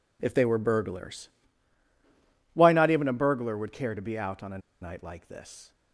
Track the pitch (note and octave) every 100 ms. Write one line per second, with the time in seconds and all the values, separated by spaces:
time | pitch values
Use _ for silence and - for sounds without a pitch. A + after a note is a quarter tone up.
0 | _ _ B2 C3+ A#2+ A2+ G#2+ A2 G2+ F#2
1 | - - - _ _ _ _ _ _ _
2 | _ _ _ _ _ D#3+ E3+ E3 D#3+ D#3+
3 | C#3+ B2 C#3+ C3+ A#2 G#2+ G#2+ - B2+ G#2
4 | G#2 A2 G2 F#2+ G2 G2 - _ F2 F2+
5 | F2 F2 _ - - - - _ _